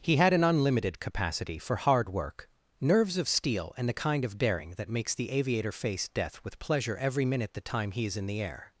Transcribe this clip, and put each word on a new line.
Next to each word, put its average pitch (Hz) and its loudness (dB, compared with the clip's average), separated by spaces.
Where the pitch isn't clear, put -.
"He 160 4
had 185 6
an 170 6
unlimited 139 2
capacity 85 -4
for - -2
hard 120 2
work, 90 -6
nerves 185 2
of 170 -2
steel 98 0
and 123 0
the 120 0
kind 147 0
of 101 -6
daring 87 0
that 107 -6
makes 113 -2
the 120 -2
aviator 123 0
face 101 -4
death - -4
with - -10
pleasure 117 -2
every 135 0
minute 127 0
the 101 -8
time 107 -2
he 110 -2
is 104 -4
in 98 -2
the 104 -4
air." 85 -8